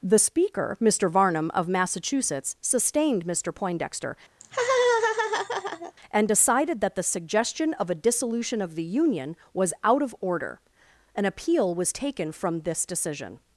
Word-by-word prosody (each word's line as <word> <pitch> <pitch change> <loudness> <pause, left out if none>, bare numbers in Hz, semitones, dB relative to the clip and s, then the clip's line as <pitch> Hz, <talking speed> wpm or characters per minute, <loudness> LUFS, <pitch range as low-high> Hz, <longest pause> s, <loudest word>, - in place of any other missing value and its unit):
The 205 +3 +5
Speaker 335 - +3
(Mister 215 -4 +3
Varnum, 165 -3 +2
of 185 -3 -1
Massachusetts) 185 - -1
sustained 250 - +2
Mister 175 0 -2
Poindexter, 175 0 -5 1.9
and 210 +1 +2
decided 275 - +5
that 200 -2 -1
the 185 - -2
suggestion 220 - 0
of 180 - -5
a - - +1
dissolution 235 - -1
of 170 -4 -7
the 165 0 -5
Union 200 - -1 0.2
was 185 -4 0
out 235 +7 +4
of 260 -7 -4
order. 180 -3 -4 0.5
An 205 -3 -1
appeal 195 - 0
was 180 0 0
taken 230 - -5
from 165 0 -4
this 165 0 -1
decision 160 -6 -5
195 Hz, 135 wpm, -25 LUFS, 170-235 Hz, 1.9 s, The